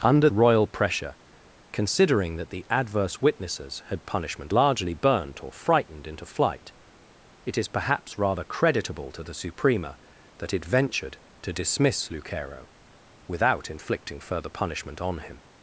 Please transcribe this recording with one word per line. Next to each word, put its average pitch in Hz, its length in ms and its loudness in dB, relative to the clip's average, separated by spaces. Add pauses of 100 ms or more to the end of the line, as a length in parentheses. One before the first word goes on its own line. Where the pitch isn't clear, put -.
Under 147 280 8
royal 110 360 6
pressure, 87 500 -2 (560)
considering 107 640 2
that 82 140 -8
the 92 200 -8
adverse 107 520 0
witnesses 90 680 -2
had 95 160 -6
punishment 80 520 -4
largely 120 400 2
burnt 85 480 0
or 67 100 -10
frightened 80 540 0
into 80 200 -12
flight, - 480 -2 (720)
it 120 140 -4
is 107 100 -2
perhaps - 480 -2
rather 98 280 0
creditable 95 680 -2
to 78 140 -12
the 82 100 -12
Suprema 90 640 0 (400)
that 85 160 -4
it 85 100 -2
ventured 127 540 0 (240)
to 95 100 -6
dismiss 110 600 0
Lucero, 69 560 -8 (580)
without 113 420 0
inflicting - 520 -6
further 82 300 -4
punishment 76 520 -6
on 90 180 -2
him. - 240 -16 (180)